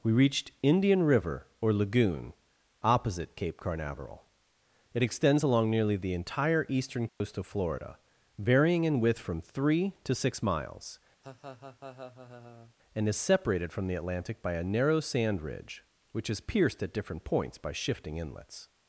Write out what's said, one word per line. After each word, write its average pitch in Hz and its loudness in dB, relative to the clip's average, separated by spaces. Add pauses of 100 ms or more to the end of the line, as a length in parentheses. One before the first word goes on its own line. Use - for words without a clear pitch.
We 113 4
reached 135 2 (120)
Indian 190 4
River, 90 2 (140)
or 110 4
lagoon, 101 2 (480)
opposite 107 0
Cape - -6
Carnaveral. 73 -8 (760)
It 120 2
extends 143 2
along 117 4
nearly 107 2
the 92 -2
entire 147 -2
eastern 131 -2
coast - -6
of 101 -6
Florida, 85 -4 (400)
varying 151 4
in 147 2
width 113 4
from 82 -4
three 160 0 (100)
to 131 0
six - -2
miles, 78 -4 (1900)
and 107 2
is 104 0
separated 92 0
from 95 -4
the 92 -2
Atlantic 90 -6
by 87 -4
a 85 -2
narrow 127 0
sand 110 -2
ridge, 58 -12 (280)
which - -6
is 107 -2
pierced - 0
at 92 -6
different 90 -6
points 85 -4
by 73 -8
shifting 78 -6
inlets. - -12 (200)